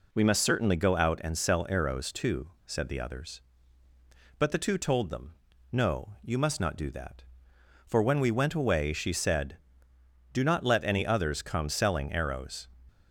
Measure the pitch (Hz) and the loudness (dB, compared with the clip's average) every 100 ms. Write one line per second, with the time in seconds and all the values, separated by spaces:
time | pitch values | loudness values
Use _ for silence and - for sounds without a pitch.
0 | _ 110 107 101 - - 113 85 95 87 | _ 2 4 4 2 2 2 2 2 4
1 | 82 80 80 80 - 85 - 92 71 65 | 2 0 -4 -4 0 0 2 0 0 -2
2 | - - 131 69 80 _ - - 69 67 | -8 -4 -4 -4 -6 _ -10 -8 -6 -6
3 | 60 62 - - _ _ - - - - | -8 -10 -14 -18 _ _ -20 -20 -20 -20
4 | - - - - 147 165 - 190 - 127 | -20 -20 -20 -2 0 0 0 0 2 0
5 | 95 64 69 - _ - - 123 110 65 | 0 -6 -10 -20 _ -20 -4 2 2 0
6 | - - - 123 151 - 85 - 71 67 | -6 -16 -4 0 0 0 -2 -2 -6 -6
7 | 64 - - - - - - - - 117 | -14 -16 -20 -20 -20 -20 -20 -20 0 2
8 | 107 147 131 113 147 160 123 82 73 - | 4 4 2 2 0 0 2 2 2 -2
9 | 92 85 - 78 71 - _ - - - | -4 -2 0 0 -2 -10 _ -20 -20 -20
10 | - _ - 127 135 170 123 113 80 98 | -20 _ -6 0 0 0 2 2 4 0
11 | 95 113 78 73 - 87 76 - 104 82 | 2 0 0 -2 -4 -4 -2 0 0 0
12 | 71 85 76 65 65 - - - - _ | -2 -2 -2 -4 -10 -14 -16 -20 -20 _
13 | _ | _